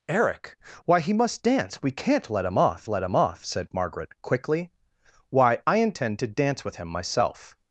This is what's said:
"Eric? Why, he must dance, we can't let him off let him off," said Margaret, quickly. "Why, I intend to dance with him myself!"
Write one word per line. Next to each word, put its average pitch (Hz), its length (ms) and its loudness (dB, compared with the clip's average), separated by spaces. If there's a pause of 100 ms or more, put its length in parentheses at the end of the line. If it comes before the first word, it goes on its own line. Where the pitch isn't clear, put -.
"Eric? 156 480 -2 (280)
Why, 175 140 4
he 165 140 0
must 226 300 0
dance, 226 400 0
we 139 80 0
can't 262 360 0
let 104 180 0
him 92 120 0
off 113 320 0
let 104 180 -2
him 92 120 -2
off," 127 320 0
said 90 300 -6
Margaret, 85 340 -4 (140)
quickly. 156 480 -2 (580)
"Why, 123 380 4
I 175 100 4
intend 156 440 -2
to 127 60 -2
dance 139 380 -2
with - 120 -8
him 87 120 -10
myself!" - 680 -2 (160)